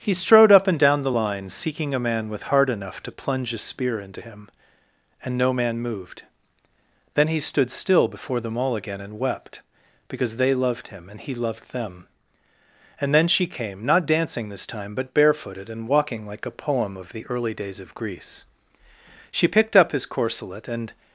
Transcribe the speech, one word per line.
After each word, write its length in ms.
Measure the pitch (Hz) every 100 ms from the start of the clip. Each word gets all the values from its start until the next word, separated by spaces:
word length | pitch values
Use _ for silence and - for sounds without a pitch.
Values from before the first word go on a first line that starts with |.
He 120 | -
strode 360 | 185 - 220 220
up 160 | 196 196
and 120 | 151
down 240 | 143 147
the 80 | 135
line, 400 | 120 107 101 98
seeking 440 | - 156 147 147
a 60 | 135
man 300 | 120 113 110
with 140 | 107
heart 260 | - 139 135
enough 340 | 104 95 -
to 80 | -
plunge 420 | - - 131 120
a 40 | 113
spear 420 | - - 127 110
into 220 | 98 98
him, 280 | 117 104 104 _ _ _ _ _ _ _
and 140 | 131 123
no 160 | 127
man 240 | 127 120 117
moved. 460 | 120 104 90 - - _ _ _ _ _ _ _ _
Then 140 | - 156
he 120 | 160
stood 300 | - - 131
still 360 | - - 185 113
before 320 | 104 - 123
them 200 | 113 113
all 180 | 131 113
again 240 | 104 98
and 180 | 101 107
wept, 440 | 127 98 - - _ _ _ _ _
because 280 | 123 120 113
they 160 | 131
loved 360 | 131 127 120 -
him 200 | 95 87
and 80 | 104
he 160 | -
loved 380 | 120 117 110 -
them. 320 | 131 107 90 - _ _ _ _ _ _ _ _ _
And 140 | 139
then 120 | 151 170
she 200 | - 180
came, 400 | - 110 98 120
not 200 | 170 151
dancing 440 | 156 160 131 107
this 160 | 101 -
time, 280 | 110 101
but 200 | 104 127
barefooted 560 | 147 151 147 104 95 104
and 180 | 113 113
walking 380 | 147 143 113 104
like 180 | 104
a 160 | - -
poem 380 | - 135 104 95
of 160 | 90
the 100 | 113 -
early 240 | 123 117
days 260 | 104 101 95
of 140 | 92
Greece. 500 | - 110 90 - - - _ _ _ _ _ - - -
She 160 | - 165
picked 280 | 214 220 202
up 160 | 170
his 120 | 143
corselet 640 | - - 113 - 98 98 -
and 240 | 117 113 - _